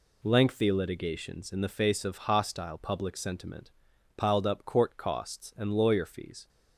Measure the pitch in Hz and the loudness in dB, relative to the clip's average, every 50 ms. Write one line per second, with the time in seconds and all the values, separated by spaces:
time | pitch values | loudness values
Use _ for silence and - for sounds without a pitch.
0 | _ _ _ _ - 107 117 123 131 127 - - 110 101 98 95 92 90 92 85 | _ _ _ _ 0 4 6 6 6 6 4 2 2 2 2 2 0 -2 -4 -4
1 | 92 85 78 - - - 87 85 98 - 92 95 98 95 - - 107 107 101 - | -4 -4 -4 -6 -8 -12 -12 -12 -12 -6 -4 -2 -2 -2 0 2 2 2 2 2
2 | - 98 92 - - - 107 104 101 - - - 87 85 78 - - - - 92 | -2 -6 -6 -4 0 2 2 2 2 0 -6 -8 -8 -8 -10 -10 -4 -4 -4 -2
3 | 98 92 - - - 98 92 92 - 92 - - - - _ _ _ _ _ _ | -4 -6 -6 -6 -6 -6 -6 -6 -8 -12 -12 -12 -16 -18 _ _ _ _ _ _
4 | _ _ _ - - 107 104 104 95 104 98 - - - - 123 120 - _ - | _ _ _ -2 2 2 2 2 2 0 -2 -2 -8 0 2 2 2 2 _ -8
5 | - 98 78 60 - - - - - - _ - 107 101 104 107 110 113 110 95 | -4 -4 -4 -4 -6 -10 -14 -16 -16 -18 _ -6 -4 -2 2 2 4 4 4 2
6 | 80 - - - - - - - - _ _ _ _ _ _ | 0 -4 -10 -16 -16 -16 -18 -20 -20 _ _ _ _ _ _